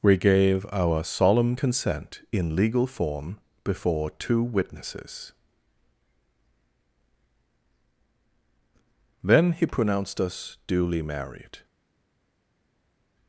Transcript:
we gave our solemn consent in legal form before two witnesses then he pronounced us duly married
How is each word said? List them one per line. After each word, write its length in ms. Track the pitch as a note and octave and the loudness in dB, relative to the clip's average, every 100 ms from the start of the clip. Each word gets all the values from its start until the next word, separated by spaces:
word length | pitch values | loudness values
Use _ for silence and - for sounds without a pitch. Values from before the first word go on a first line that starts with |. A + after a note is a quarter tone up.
we 140 | G#2 F#2+ | 4 4
gave 480 | G#2 F#2+ G2 F#2+ G2 | 4 4 4 2 -2
our 320 | G2 F2 D#2+ | 0 2 0
solemn 520 | D#2+ - F#2+ A#2 A#2+ | -2 2 4 4 2
consent 680 | B2 C3 A#2+ G#2 D2+ - - - | 0 -2 -2 -2 -4 -8 -18 -6
in 240 | G2+ E2 | -2 0
legal 320 | D#2+ A2 A#2+ B2+ | 2 2 2 -2
form 540 | - D#2+ D2 D2+ G#2 _ _ | -2 -4 -4 -8 -12 _ _
before 460 | - F#2 F2+ D#2 D#2 | -6 -2 -2 -2 -4
two 320 | - - A#2 | -8 -2 0
witnesses 920 | A#2+ G#2+ - E2 - - - - - _ _ _ _ _ _ _ _ _ _ _ _ _ _ _ _ _ _ _ _ _ _ _ _ _ _ _ _ _ _ _ _ _ _ _ _ _ _ _ | 0 -2 -2 -8 -12 -14 -16 -18 -18 _ _ _ _ _ _ _ _ _ _ _ _ _ _ _ _ _ _ _ _ _ _ _ _ _ _ _ _ _ _ _ _ _ _ _ _ _ _ _
then 280 | F#2+ B2+ F3 | 4 6 6
he 140 | E3 D#3 | 0 -2
pronounced 540 | - G#2+ G2 G2 - | 0 0 0 -4 -4
us 360 | F#2 - - - - | -4 -4 -16 -18 -2
duly 340 | F2+ F2 E2+ | 0 0 -2
married 580 | D2+ D2 C2+ G1+ - - _ _ _ _ _ _ _ _ _ _ _ _ _ _ _ _ | -4 -6 -8 -12 -20 -20 _ _ _ _ _ _ _ _ _ _ _ _ _ _ _ _